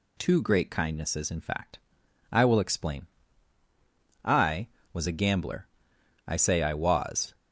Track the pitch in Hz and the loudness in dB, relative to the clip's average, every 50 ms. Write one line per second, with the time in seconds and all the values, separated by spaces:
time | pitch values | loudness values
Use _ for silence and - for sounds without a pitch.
0 | _ _ _ _ - - 180 165 107 - 104 92 - - - - 82 80 80 78 | _ _ _ _ 0 2 2 2 4 4 2 2 2 0 -2 -2 -2 -2 -2 -4
1 | 78 - - 76 76 - 82 80 - - - - - _ - - _ _ _ _ | -6 -6 -6 -6 -6 -6 -8 -8 -6 -6 -8 -8 -8 _ -20 -20 _ _ _ _
2 | _ _ _ _ _ _ - 113 127 123 117 107 92 - - - - 80 71 67 | _ _ _ _ _ _ 2 4 4 6 4 2 2 0 -4 -4 -4 -6 -6 -6
3 | 78 _ _ _ _ _ _ _ _ _ _ _ _ _ _ _ _ _ _ _ | -12 _ _ _ _ _ _ _ _ _ _ _ _ _ _ _ _ _ _ _
4 | _ _ _ _ - 107 139 147 101 78 78 85 113 - _ _ _ _ - 85 | _ _ _ _ -2 0 2 2 4 2 0 -4 -6 -10 _ _ _ _ -8 -4
5 | 76 87 82 82 101 101 101 92 78 - 53 - - _ _ _ _ _ _ _ | -4 -4 -2 0 0 2 2 0 -2 -4 -8 -8 -10 _ _ _ _ _ _ _
6 | _ _ _ _ _ - 82 85 - - 92 85 78 76 76 76 80 87 87 71 | _ _ _ _ _ -6 -2 0 2 2 2 2 2 0 -2 0 2 2 2 2
7 | - - - - - - _ _ _ _ | 0 -4 -6 -8 -8 -8 _ _ _ _